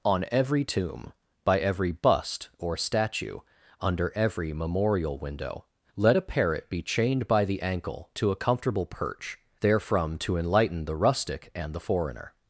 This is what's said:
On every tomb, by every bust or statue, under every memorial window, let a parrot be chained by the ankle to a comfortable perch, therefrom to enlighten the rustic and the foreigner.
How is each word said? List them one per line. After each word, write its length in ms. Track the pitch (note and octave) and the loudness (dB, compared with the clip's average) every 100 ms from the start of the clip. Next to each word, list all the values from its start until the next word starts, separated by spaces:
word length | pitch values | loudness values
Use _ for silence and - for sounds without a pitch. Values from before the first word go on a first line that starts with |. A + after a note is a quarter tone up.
On 220 | G#2+ F#2 F#2 | 2 0 2
every 340 | B2 C3 D3 | 0 2 0
tomb, 480 | - - F2 A#1+ - - _ _ | 0 -2 -2 -6 -12 -16 _ _
by 140 | - F#2+ | 2 2
every 320 | F#2+ F#2 F#2 | 2 0 -2
bust 580 | D#2+ C3 E2+ - - - _ | 2 4 4 0 -10 -14 _
or 180 | E2+ | -4
statue, 640 | E2 - A2 A2 - G#1 G1+ _ _ _ _ | -4 0 0 0 -4 -8 -10 _ _ _ _
under 320 | F#2+ E2+ F2 | 0 2 0
every 360 | G#2+ A2 - D#2+ | 2 0 0 -4
memorial 680 | D2+ E2 F2+ G#2+ G2 D#2 C#2 | -2 -2 0 2 2 0 -4
window, 460 | C#2+ C#2+ C2+ - _ _ _ | -6 -6 -6 -8 _ _ _
let 220 | - G#2+ | 2 4
a 60 | F3+ | 4
parrot 480 | - D3 F2+ D#2 - | 0 0 2 0 -4
be 120 | F2 | -6
chained 460 | - - A#2 C3+ A2+ | -2 0 0 0 2
by 160 | G#2+ | 2
the 180 | G2+ G2 | 2 0
ankle 480 | F#2 F#2 - - - | -2 -4 -4 -8 -10
to 160 | - G#2 | -2 0
a 60 | F#2+ | 0
comfortable 480 | - B2 C3 G2 | 0 0 0 -2
perch, 540 | F2 - A#1 - - - _ _ | -4 -4 -6 -6 -14 -14 _ _
therefrom 580 | G#2 G#2+ - G2 D#2+ E2 | 2 2 2 0 0 -4
to 180 | - F2 | -2 -2
enlighten 480 | E2+ G2+ A2 E2+ | 2 4 2 -2
the 120 | D#2 D#2 | -4 2
rustic 540 | G#2+ C#3 - C#2 - | 2 2 -6 -8 -10
and 200 | - D#2 | -10 -8
the 60 | D#2 | -8
foreigner. 540 | - A2+ D2+ A#1 - _ | -2 0 -2 -6 -14 _